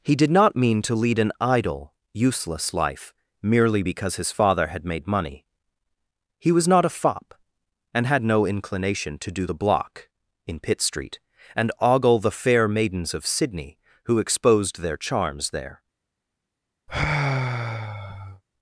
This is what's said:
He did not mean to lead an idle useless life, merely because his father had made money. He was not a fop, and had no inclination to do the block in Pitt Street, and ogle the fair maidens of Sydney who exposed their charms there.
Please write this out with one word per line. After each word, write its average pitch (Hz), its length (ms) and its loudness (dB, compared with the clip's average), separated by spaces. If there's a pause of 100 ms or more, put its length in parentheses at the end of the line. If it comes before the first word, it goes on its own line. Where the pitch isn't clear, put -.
He 147 120 2
did 147 160 2
not 202 240 4
mean 113 280 2
to 117 120 -2
lead 113 240 2
an 107 200 2
idle 98 540 -2 (200)
useless 104 600 -2
life, 76 400 -4 (280)
merely 110 400 2
because 90 340 -4
his - 160 -6
father 90 360 4
had 82 160 -8
made 82 220 -6
money. 87 380 -4 (960)
He 170 100 2
was 170 160 2
not 180 180 6
a 170 60 0
fop, - 460 -4 (580)
and 120 100 0
had 131 200 0
no 110 220 4
inclination 95 760 -4
to - 100 -8
do 90 160 -4
the 82 160 -6
block - 480 -2 (380)
in 80 140 -10
Pitt - 200 -2
Street, - 400 -6 (340)
and 113 160 -2 (120)
ogle 123 380 4
the 101 120 2
fair 117 380 2
maidens 98 440 2
of 78 120 -8
Sydney 92 520 -4 (260)
who 117 160 2
exposed 104 600 2
their 82 160 -2
charms 78 540 -4
there. 69 320 -10 (2750)